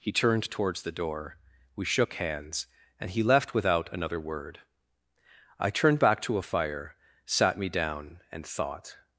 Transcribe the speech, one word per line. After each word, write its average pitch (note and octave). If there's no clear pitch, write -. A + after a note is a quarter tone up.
He G#2
turned A2+
towards F#2+
the E2+
door; D#2
we G2
shook -
hands, D#2
and F#2
he A2+
left C3
without F2+
another E2+
word. D#2
I G2+
turned D3+
back G#2+
to A2+
a F#2+
fire, D#2
sat -
me G2
down, D#2
and E2
thought. -